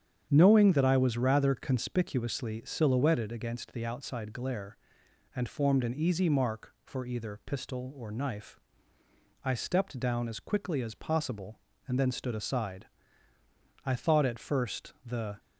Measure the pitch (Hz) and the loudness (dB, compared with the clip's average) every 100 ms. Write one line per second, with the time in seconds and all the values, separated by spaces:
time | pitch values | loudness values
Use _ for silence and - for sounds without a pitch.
0 | _ _ _ 139 185 220 202 143 131 135 | _ _ _ 8 8 8 8 6 4 4
1 | 127 117 127 143 135 131 - 127 - 185 | 2 2 2 4 2 0 0 -2 0 -2
2 | 175 131 117 - 117 110 - - 151 127 | 0 -2 -2 -4 -6 -6 -8 0 2 4
3 | 147 147 107 117 117 120 - 120 117 123 | 2 2 -2 -6 -6 -6 -8 -6 -6 -6
4 | - 123 107 107 131 117 101 - _ _ | -8 -8 -8 -6 -6 -6 -8 -16 _ _
5 | _ _ _ 127 120 - 139 135 123 127 | _ _ _ -6 -4 0 2 2 0 0
6 | 170 165 180 139 123 110 - _ _ 131 | -2 2 2 2 0 -4 -12 _ _ -8
7 | 123 120 107 104 - 139 - 127 127 143 | -6 -6 -6 -10 -6 -6 -6 -8 -8 -10
8 | 113 107 139 107 - - _ _ _ _ | -8 -4 -4 -6 -12 -20 _ _ _ _
9 | _ _ _ _ 135 127 - 175 202 123 | _ _ _ _ -4 -4 0 -2 -2 -4
10 | 123 120 120 113 - 208 - 151 113 - | -2 -2 -4 -8 -4 -4 -2 -4 -4 -8
11 | - 160 - 104 98 - _ _ - 127 | -2 -2 -2 -8 -10 -14 _ _ -4 0
12 | 131 - 127 110 - 127 104 95 - _ | 0 -2 -6 -6 -4 -4 -4 -8 -18 _
13 | _ _ _ _ _ _ _ _ - 127 | _ _ _ _ _ _ _ _ -4 -2
14 | - 151 135 117 - 139 120 - - _ | 2 4 2 -2 -2 -2 0 -6 -14 _
15 | 117 120 107 101 _ | -8 -6 -6 -8 _